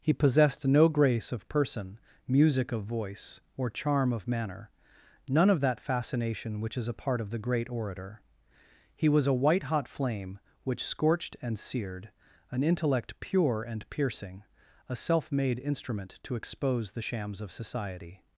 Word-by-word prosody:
He 155 0 +3
possessed 145 0 +4
no 150 +4 +8
grace 145 -7 +3
of 120 -5 -6
person, 110 -9 -2 0.3
music 135 -1 +4
of 115 -3 -2
voice, 105 -2 -5 0.2
or 130 -2 -2
charm 140 +1 +1
of 115 -6 -5
manner, 115 -6 -4 0.6
none 160 +8 +6
of 195 -8 +5
that 130 -3 +1
fascination 115 -4 -2
which 110 +1 -4
is 120 -3 -3
a 120 - -2
part 125 +1 -2
of 105 - -6
the 115 - -4
great 120 +2 -1
orator. 105 -3 -7 0.7
He 155 - +2
was 150 -2 +5
a 140 - +4
white 150 +9 +3
hot 145 -2 -1
flame 100 -8 -5 0.2
which 130 -2 -2
scorched 160 +2 +1
and 115 -3 -3
seared, 100 -3 -3 0.4
an 130 +2 -1
intellect 150 -6 +1
pure 145 - +1
and 110 -2 -8
piercing, 105 -9 -3 0.5
a 125 - -3
self 160 +3 +2
made 135 -3 +1
instrument 125 -8 -5
to 125 - -4
expose 120 -2 -2
the 115 - -6
shams 105 -3 -4
of 105 -3 -8
society. 95 -5 -5
125 Hz, 165 wpm, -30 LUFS, 110-140 Hz, 0.7 s, no